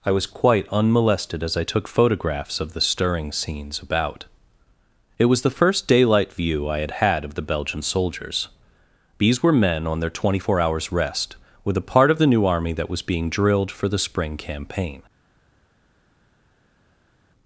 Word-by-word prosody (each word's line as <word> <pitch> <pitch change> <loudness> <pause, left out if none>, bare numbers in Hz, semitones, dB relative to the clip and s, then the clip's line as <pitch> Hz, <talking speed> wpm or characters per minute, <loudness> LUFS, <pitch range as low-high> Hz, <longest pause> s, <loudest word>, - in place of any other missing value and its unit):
I 100 - 0
was 95 -1 +1
quite 105 +1 +2
unmolested 105 -6 +2
as 80 0 -2
I 85 - -1
took - - -2
photographs 85 -11 0
of - - -7
the - - -9
stirring 85 -5 0
scenes 75 -1 -5
about. - - -4 0.9
It 115 - +5
was 125 0 +3
the 135 - +2
first 180 +8 +2
daylight 120 -6 +5
view 75 -3 -3
I 75 - -2
had 75 0 -4
had 75 -1 +1
of 75 - -13
the - - -6
Belgian 75 0 -4
soldiers. 90 +3 -2 0.7
These 120 +4 +3
were 170 - +5
men 90 - +2
on 80 0 -3
their 85 0 -2
twenty 95 +3 -1
four 95 0 0
hours' 80 -1 -1
rest, - - -2 0.3
with 100 -1 -1
a 95 - -5
part 130 +4 +6
of 160 - 0
the 160 -1 +4
new 115 -6 +4
army 85 -3 0
that 80 +1 -5
was 90 -2 -4
being 85 -3 -3
drilled 100 +2 +1
for 100 - -3
the 100 0 -2
spring 80 -5 -3
campaign. 75 +1 -8
90 Hz, 170 wpm, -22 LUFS, 80-110 Hz, 0.9 s, part